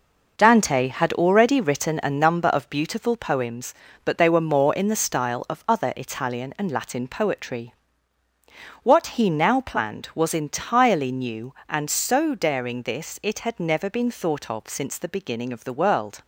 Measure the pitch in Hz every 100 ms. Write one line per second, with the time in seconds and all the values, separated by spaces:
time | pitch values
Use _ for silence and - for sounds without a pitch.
0 | _ _ _ - 220 233 - 135 131 -
1 | 165 - 175 202 233 277 156 143 - 160
2 | 143 143 156 170 165 143 - 147 160 220
3 | 240 233 - 139 120 117 - - - -
4 | - - 170 165 160 143 139 - 202 220
5 | - 143 123 120 - 170 - 226 127 -
6 | 135 - 127 123 131 - 196 123 - 123
7 | 123 - 214 - - 123 120 _ _ _
8 | _ _ _ _ _ - - - 220 320
9 | - - 208 151 170 262 - - 107 -
10 | - - 160 165 147 - - 240 254 170
11 | 131 131 123 110 123 - - 151 151 -
12 | - 262 320 247 160 131 123 123 120 117
13 | - - 202 - 226 - 165 156 196 240
14 | 240 - 180 147 - 110 - - 143 -
15 | - - - 117 123 120 135 123 190 147
16 | 107 -